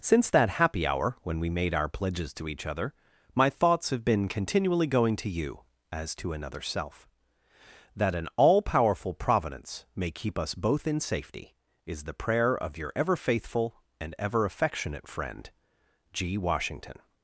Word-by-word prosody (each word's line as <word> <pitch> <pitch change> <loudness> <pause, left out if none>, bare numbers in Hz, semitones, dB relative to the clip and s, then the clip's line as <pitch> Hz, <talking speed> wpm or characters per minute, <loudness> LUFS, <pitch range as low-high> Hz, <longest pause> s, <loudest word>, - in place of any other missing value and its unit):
Since 230 +1 +5
that - - +5
happy 135 - +4
hour 70 - 0
when 80 -2 -4
we 85 0 -1
made 85 0 0
our 75 -2 +1
pledges 90 -4 -4
to 80 - -9
each 75 -3 -7
other, - - -4 0.4
my 135 +2 +6
thoughts 170 0 +3
have 125 -4 -2
been 105 -4 +3
continually 170 - +2
going 120 -5 +3
to 105 - -4
you 80 -6 -6 0.3
as 80 0 -5
to 90 - -5
another 75 -4 -8
self. - - -5 0.9
That 95 -4 +1
an 80 -1 -5
all 180 +10 +8
powerful 110 - +2
Providence - - -1
may 90 -2 -3
keep - - -6
us - - -2
both 145 +3 0
in 150 0 0
safety - - -5 0.3
is 75 -4 -8
the 80 -1 -9
prayer 115 - +2
of 80 - -6
your 75 -2 -7
ever 155 +7 +2
faithful 115 -3 -1 0.2
and 80 0 -8
"Ever 105 +1 +1
affectionate 75 -5 -3
friend, - - -8 0.6
"G. 95 +1 -2
WASHINGTON." 90 -3 -3
100 Hz, 165 wpm, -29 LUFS, 80-130 Hz, 0.9 s, all